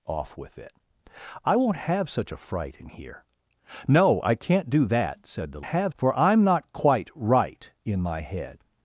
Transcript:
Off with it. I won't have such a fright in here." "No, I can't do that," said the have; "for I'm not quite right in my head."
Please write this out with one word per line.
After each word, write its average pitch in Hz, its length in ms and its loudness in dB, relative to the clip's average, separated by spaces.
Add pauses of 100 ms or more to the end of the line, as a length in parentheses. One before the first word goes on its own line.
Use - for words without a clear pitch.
Off 76 320 -8
with - 200 -16
it. - 160 -18 (720)
I 165 100 2
won't 233 220 2
have 175 320 -2
such - 220 -6
a 71 60 -10
fright 80 420 -8
in - 100 -16
here." - 340 -16 (640)
"No, 143 360 6
I 113 120 2
can't 175 340 0
do 143 160 2
that," 98 400 -2
said 78 260 -8
the 73 120 -12
have; 180 320 -4
"for 131 220 0
I'm 202 280 4
not 185 280 0
quite 131 420 2
right 113 560 0 (140)
in 101 160 -2
my 82 200 -2
head." 76 380 -8 (260)